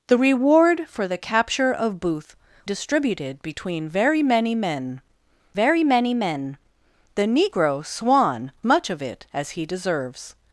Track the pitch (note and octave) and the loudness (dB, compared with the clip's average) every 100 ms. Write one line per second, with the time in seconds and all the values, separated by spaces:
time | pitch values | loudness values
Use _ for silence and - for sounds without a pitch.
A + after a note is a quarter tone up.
0 | - B3 C4 C4 C#4 D#4 E4+ E4+ D#4+ - | 4 4 4 4 6 6 6 2 -4 -6
1 | F#3 F3+ - A3+ A#3 - C4 A#3+ A3+ F3+ | -4 -4 0 0 0 0 0 0 -2 -2
2 | F3 D#3 - _ _ _ - G3 - D4+ | -4 -4 -8 _ _ _ -8 -8 -2 0
3 | C#4 F#3 C3+ C#3 E3 - F#3+ E3 D#3 F#3 | 0 -2 -6 -8 -12 -10 -6 -6 -4 0
4 | B3+ D#4 C#4+ A#3 A3+ A3+ F#3+ C#3+ B2+ B2+ | 2 2 2 2 2 0 -2 -4 -6 -10
5 | _ _ _ _ _ F#3+ A#3+ E4 D#4 B3 | _ _ _ _ _ 0 2 2 2 2
6 | A#3+ A#3+ F#3+ D3 C3+ C#3 _ _ _ _ | 2 0 -2 -4 -6 -10 _ _ _ _
7 | _ - G#3 B3 G4 - D3+ C#3 D#3 - | _ -2 0 2 2 2 0 0 -8 -4
8 | A3+ C#4 G3 A#2+ C3 _ A3 A3+ - D#3+ | 2 4 4 0 -8 _ 0 0 0 -6
9 | C3+ G2 - C#3 C#3+ - D#3+ F#3 F#3+ D#3 | -6 -8 -8 -8 -6 -8 -8 -6 -2 -2
10 | B2+ B2 - - _ | -4 -10 -20 -20 _